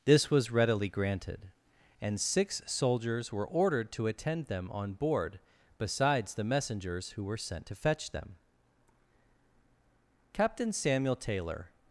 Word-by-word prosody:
This 145 +2 +8
was 135 -6 +4
readily 115 -4 +4
granted, 100 +1 -4 0.5
and 105 -1 -2
six 190 - +2
soldiers 120 -3 0
were 105 -2 -3
ordered 165 - +2
to 110 - -1
attend 155 +8 -3
them 90 -3 -5
on 100 -1 -5
board, 100 -5 -1 0.4
besides 135 -7 +2
the 110 - -4
messengers 105 -8 -2
who 105 - -7
were 105 +3 -4
sent - - -7
to 105 - -11
fetch 155 +8 0
them. 100 -2 -9 2.0
Captain 220 +2 +1
Samuel 135 -8 +2
Taylor 95 -9 -5
115 Hz, 130 wpm, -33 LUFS, 100-145 Hz, 2.0 s, This